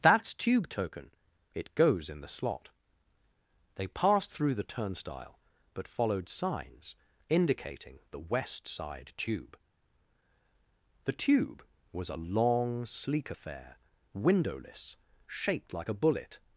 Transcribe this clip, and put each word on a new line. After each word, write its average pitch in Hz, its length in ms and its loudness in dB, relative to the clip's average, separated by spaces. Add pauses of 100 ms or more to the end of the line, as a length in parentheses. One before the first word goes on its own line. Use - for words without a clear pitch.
"That's 190 320 6
tube 233 360 2
token. 80 420 -4 (420)
It - 220 -8
goes 110 340 6
in 76 120 -10
the 73 60 -12
slot." - 420 -4 (1040)
They 95 120 -4
passed 196 440 2
through 147 240 2
the 101 80 -2
turnstile 87 760 -6 (340)
but - 140 -6
followed 104 400 0
signs - 680 -6 (340)
indicating 120 720 0 (120)
the 73 80 -8
West 110 480 -4
Side 71 480 -8
Tube. 87 420 -4 (1500)
The - 80 0
tube - 520 2 (280)
was 90 160 -4
a 76 80 -4
long 120 680 2
sleek - 460 -4
affair, 65 480 -10 (360)
windowless, 104 840 0 (320)
shaped - 460 -4
like 85 160 -4
a 110 60 -2
bullet. 104 460 0 (160)